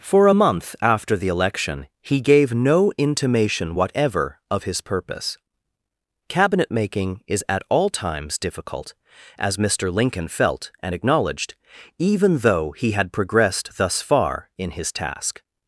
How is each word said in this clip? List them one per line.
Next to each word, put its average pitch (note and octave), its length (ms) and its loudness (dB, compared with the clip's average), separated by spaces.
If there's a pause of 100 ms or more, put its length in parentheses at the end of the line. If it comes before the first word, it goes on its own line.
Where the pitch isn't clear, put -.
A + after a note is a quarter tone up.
For G3 240 4
a G3 80 6
month F#3 500 2
after A2 360 2
the F#2 100 -4
election F2 600 -2 (120)
he C#3 200 0
gave C#3 340 6
no D3+ 420 2
intimation A#2+ 760 0
whatever F#2 640 0 (140)
of G2+ 140 -2
his F#2 180 -6
purpose. - 560 -6 (880)
Cabinet F#3+ 420 0
making G2 560 -4
is G2+ 220 -4
at F#2+ 220 -2
all F3+ 180 2
times D2+ 480 -6
difficult, - 560 -8 (460)
as G2 180 -2
Mister G2 340 0
Lincoln F#2+ 380 -2
felt E2 420 -2 (120)
and F2+ 120 -4
acknowledged, F#2 600 -2 (420)
even F#3 420 2
though F2 340 2
he - 180 -2
had G2 220 -2
progressed G#2 680 0
thus F#2 240 -2
far E2 560 0
in F#2 140 -6
his - 180 -6
task. - 520 -8 (260)